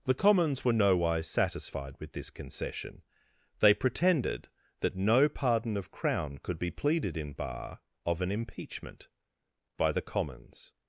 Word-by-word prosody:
The 130 - +4
commons 170 -8 +4
were 120 - +5
nowise 85 -6 +3
satisfied 70 -1 -2
with - - -9
this - - -4
concession - - -6 0.6
They 105 -1 +9
pretended, 150 - +1 0.3
that - - -1
no 115 +9 +5
pardon 115 -6 0
of 100 -3 -5
crown 70 -2 -1
could 90 +2 -5
be 90 0 -2
pleaded 145 - 0
in 75 -2 -5
bar 65 0 -6 0.3
of 85 +1 0
an 90 +2 0
impeachment, 115 +1 -7 0.7
by - - +2
the - - -1
commons. 65 -4 -5
100 Hz, 145 wpm, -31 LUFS, 80-130 Hz, 0.7 s, They